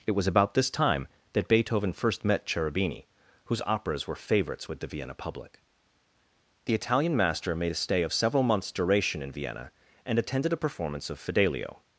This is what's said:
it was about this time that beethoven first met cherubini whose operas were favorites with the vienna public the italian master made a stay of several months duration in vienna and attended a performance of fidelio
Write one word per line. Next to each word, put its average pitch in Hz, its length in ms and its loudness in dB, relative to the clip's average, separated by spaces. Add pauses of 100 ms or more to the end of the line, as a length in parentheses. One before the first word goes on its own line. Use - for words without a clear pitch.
it 110 40 0
was 95 160 2
about 101 260 4
this 131 160 2
time 90 380 0 (260)
that - 140 0
beethoven 110 460 2
first - 320 -2
met 104 200 2
cherubini 80 600 -2 (400)
whose 113 200 -2
operas 85 420 -2
were 78 80 -4
favorites 80 540 -2
with 78 120 -8
the 80 80 -6
vienna 67 260 -8
public - 460 -10 (1040)
the 117 80 2
italian 143 420 0
master 87 400 0
made 85 160 0
a 82 40 -4
stay 92 260 0
of 80 120 0
several 127 300 2
months 107 280 2
duration 92 500 2
in 69 100 -8
vienna 64 400 -8 (340)
and 117 120 2
attended 139 360 0
a 160 40 -4
performance 76 520 -4
of 76 100 -8
fidelio 73 600 0 (180)